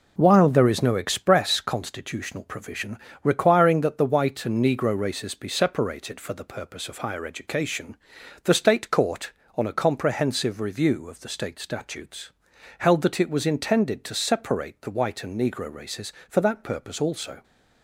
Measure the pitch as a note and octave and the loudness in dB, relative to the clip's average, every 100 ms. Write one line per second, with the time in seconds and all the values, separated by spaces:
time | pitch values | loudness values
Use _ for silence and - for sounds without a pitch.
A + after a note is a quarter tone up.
0 | _ - E3+ G3 E3 C3+ B2 G#2+ B2+ G#2+ | _ 2 6 8 8 6 4 4 0 0
1 | F2+ - - F#3 A2 - - A2+ F#2 - | -2 -2 4 4 4 -4 -2 -6 -8 -12
2 | - A2+ - G2+ - - - - G#2 A2+ | -10 -8 -8 -12 -12 -14 -10 -10 -10 -10
3 | - - C#3+ C#3 F3 F3 E3+ D#3+ D3 - | -14 -2 0 4 4 6 6 4 0 0
4 | C#3 D3 C#3 C3+ B2 A2 B2+ B2+ A#2 G2+ | 2 2 0 -2 -2 2 2 2 0 0
5 | G2+ - G2 - G2 - F3+ - G2+ D#2 | -4 -6 -10 -10 -8 0 0 0 -4 -4
6 | - - - F2+ E2+ - E2 - - - | -12 -14 -10 -12 -10 -12 -12 -12 -12 -8
7 | A2+ F2+ E2 - - D3 D#3 - - - | -8 -6 -8 -12 -6 -4 -4 -8 -12 -20
8 | _ - - - - E3+ - A3+ - - | _ -20 -20 -6 0 4 4 2 0 0
9 | G2 E2+ - _ _ - G#2+ - E3 C#3 | 0 -4 -12 _ _ -4 -2 2 0 2
10 | D3+ - C#3+ B2 B2 G2+ G#2 G2 D#3+ F2 | -2 0 -2 0 -4 -4 -8 0 0 0
11 | E2 F2 - - F2+ - - A2+ - - | -6 -16 -14 -8 -8 -10 -10 -10 -10 -14
12 | - - - _ _ _ - - E3+ F3 | -14 -18 -20 _ _ _ -20 0 2 4
13 | F3 - E3+ D3 D3 D3 - A3 E3+ G2 | 2 0 0 0 0 -2 0 2 2 -4
14 | - A2 - A3+ - G2+ C#2+ _ - G#2 | -8 -6 -2 -2 0 -4 -4 _ -8 -2
15 | A#2+ - F#2+ G2+ B2 - D2+ D2 D2 - | -4 -4 -10 -2 -2 -2 -10 -12 -12 -12
16 | G#2 - - F3+ G#3 A3 - E2+ - G2+ | -12 -16 -2 0 0 -2 -8 -8 -8 -4
17 | D3+ D#3+ - - _ _ _ _ | -4 -4 -12 -14 _ _ _ _